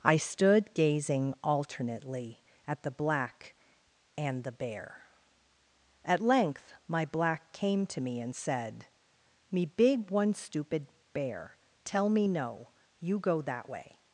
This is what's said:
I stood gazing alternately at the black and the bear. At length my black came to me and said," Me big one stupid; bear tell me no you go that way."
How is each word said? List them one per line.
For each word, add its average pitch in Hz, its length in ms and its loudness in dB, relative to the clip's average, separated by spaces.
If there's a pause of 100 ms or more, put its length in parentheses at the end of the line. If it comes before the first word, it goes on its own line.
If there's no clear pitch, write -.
I 160 140 6
stood 202 560 4
gazing 147 680 2
alternately 131 960 -4 (260)
at 147 140 -4
the 147 80 -4
black 143 640 -4 (640)
and 131 260 -4
the 131 80 -6
bear. 117 520 -10 (1000)
At 180 200 2
length 226 520 2 (140)
my 165 160 0
black 160 480 -2
came 196 360 0
to - 140 -6
me 123 200 -4
and 120 120 -6
said," 117 520 -4 (680)
Me 180 140 0
big 226 440 2
one 202 240 2
stupid; 151 540 -4 (240)
bear 117 460 -6 (260)
tell 202 240 0
me 208 200 4
no 120 400 -2 (320)
you 185 180 -2
go 175 240 0
that 131 300 -6
way." - 280 -12 (160)